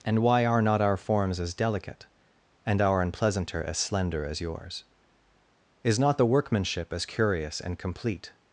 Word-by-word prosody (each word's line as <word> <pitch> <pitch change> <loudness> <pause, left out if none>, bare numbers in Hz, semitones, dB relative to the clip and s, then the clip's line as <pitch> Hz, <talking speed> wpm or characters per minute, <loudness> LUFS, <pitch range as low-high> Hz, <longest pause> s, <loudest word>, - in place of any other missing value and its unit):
And 110 0 +2
why 120 +1 +5
are 115 0 +4
not 105 -1 +3
our 100 -1 +3
forms 95 -3 0
as 85 0 -4
delicate 105 -3 -4 0.6
and 105 0 +2
our 95 -2 +4
unpleasanter 90 -2 -1
as 80 +1 -6
slender 90 -7 -1
as 75 +4 -6
yours? 80 -2 -8 1.0
Is 115 +1 +2
not 145 +1 +3
the 125 - +6
workmanship 105 - +1
as 85 0 -2
curious 90 -9 -1
and 90 0 -7
complete? 90 +2 -6
100 Hz, 160 wpm, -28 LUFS, 85-110 Hz, 1.0 s, the